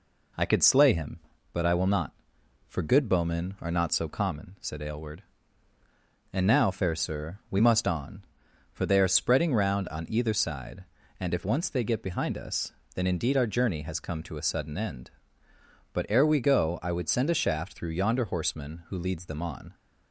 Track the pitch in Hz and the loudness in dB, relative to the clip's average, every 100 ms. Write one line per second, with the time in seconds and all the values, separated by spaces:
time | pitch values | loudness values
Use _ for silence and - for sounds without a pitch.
0 | _ _ _ - 87 101 - 131 143 85 | _ _ _ -4 2 4 4 6 6 4
1 | 73 80 - _ _ 87 85 87 95 101 | 0 -8 -16 _ _ 0 2 4 4 2
2 | 78 _ _ _ _ _ _ - 78 131 | 0 _ _ _ _ _ _ -4 2 2
3 | 123 90 85 85 90 98 85 87 85 - | 4 2 2 0 -2 -6 -2 0 0 -2
4 | 80 - 98 73 80 98 - 76 76 76 | -4 -2 -2 -2 -10 -12 -10 -6 -6 -6
5 | 78 82 _ _ _ _ _ _ _ _ | -8 -12 _ _ _ _ _ _ _ _
6 | _ _ _ 95 92 139 107 - 90 80 | _ _ _ 0 4 4 2 2 -2 -2
7 | - 76 78 95 _ 95 120 110 95 80 | -4 -6 -6 -10 _ 4 4 4 0 -4
8 | 71 - - _ _ _ _ - 90 98 | -6 -14 -18 _ _ _ _ -4 2 4
9 | 92 - - 131 165 120 98 101 90 80 | 4 2 2 2 4 2 2 0 -2 -6
10 | 82 110 117 107 - 69 57 92 - _ | -2 0 0 -2 -4 -6 -8 -12 -16 _
11 | _ _ 92 87 92 135 - 131 113 113 | _ _ -2 -2 0 -2 0 -2 0 -2
12 | 95 92 160 95 52 - - _ _ - | -2 -2 -4 -4 -6 -8 -8 _ _ -2
13 | 92 90 117 139 117 120 123 78 76 80 | 0 2 2 2 2 2 0 0 -4 -6
14 | - 82 - 78 - 82 76 78 107 65 | -4 -6 -4 -6 -4 -4 -4 -4 -4 -6
15 | - _ _ _ _ - - _ _ - | -14 _ _ _ _ -20 -20 _ _ -4
16 | - 113 151 151 139 131 80 85 90 87 | 0 2 4 2 2 2 2 -2 -2 -2
17 | 85 - 147 165 - 78 - - 85 80 | -2 -2 0 0 0 -2 -6 -6 -4 0
18 | 101 123 110 87 78 76 71 82 - 92 | 0 0 -2 -2 -4 -6 -8 -10 -8 -4
19 | 87 85 - 76 85 - 90 - _ _ | -2 -4 -6 -4 -4 -6 -14 -18 _ _
20 | _ | _